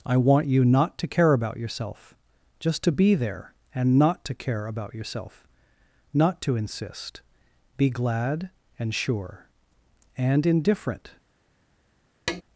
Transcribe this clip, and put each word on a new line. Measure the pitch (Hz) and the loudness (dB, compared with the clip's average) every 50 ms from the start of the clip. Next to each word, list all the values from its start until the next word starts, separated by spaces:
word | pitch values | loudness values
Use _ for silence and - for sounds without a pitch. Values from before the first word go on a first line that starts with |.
| _ | _
I | - 139 | 2 2
want | 127 120 131 139 143 165 | 2 4 4 4 4 4
you | 143 131 131 127 | 2 2 4 4
not | 123 127 131 156 - _ - | 6 4 4 2 0 _ -8
to | - | -8
care | - - - 170 160 143 | -4 0 2 4 4 4
about | 120 113 107 - | 2 0 -6 -6
yourself, | 113 117 113 - - 117 101 101 - - - _ _ _ _ _ _ _ _ _ _ | -8 -10 -10 -8 -8 -10 -10 -10 -14 -20 -20 _ _ _ _ _ _ _ _ _ _
just | - 160 160 - - | -4 -4 -4 0 -2
to | 180 | 0
be | 147 139 190 208 208 | 2 4 4 4 4
there | 143 123 107 87 90 - - _ _ _ _ _ | 2 0 -4 -4 -8 -14 -18 _ _ _ _ _
and | 127 127 127 127 135 | 0 2 4 6 6
not | 147 160 175 - _ | 6 4 2 -2 _
to | - 123 | -10 -10
care | _ - - 117 107 107 | _ -4 -4 -4 -4 -4
about | 110 110 113 104 101 - | -6 -8 -8 -10 -10 -10
yourself, | 110 107 - - 117 92 92 - _ _ _ _ _ _ _ _ _ _ _ _ _ _ _ - | -12 -12 -10 -10 -10 -10 -12 -18 _ _ _ _ _ _ _ _ _ _ _ _ _ _ _ 2
not | 143 156 180 180 _ | 2 2 2 0 _
to | - 147 127 | -4 -2 -2
insist, | 113 107 101 - - 110 92 - - - - _ - _ _ _ _ _ _ _ _ _ _ _ | -2 -2 -6 -8 -10 -12 -12 -12 -14 -16 -16 _ -20 _ _ _ _ _ _ _ _ _ _ _
be | - 139 135 | -2 0 0
glad | 120 123 123 120 113 113 120 131 151 165 180 185 _ _ _ _ _ - | 0 -2 -2 -2 -2 -2 -2 -4 -4 -6 -8 -12 _ _ _ _ _ -6
and | 117 113 107 | -6 -4 -4
sure | - - - 123 104 92 90 - - - _ _ _ _ _ _ _ _ _ _ _ _ _ _ | -4 -4 -2 -4 -4 -4 -10 -14 -20 -20 _ _ _ _ _ _ _ _ _ _ _ _ _ _
and | - 127 131 135 147 151 | -2 0 2 2 2 2
indifferent." | 170 165 165 147 202 208 - - 135 98 - _ - - _ _ _ _ _ _ _ _ _ _ _ _ _ _ _ _ _ _ _ _ _ _ - - - _ _ _ | 2 2 2 2 2 0 0 -4 -8 -8 -8 _ -20 -20 _ _ _ _ _ _ _ _ _ _ _ _ _ _ _ _ _ _ _ _ _ _ -8 -8 -8 _ _ _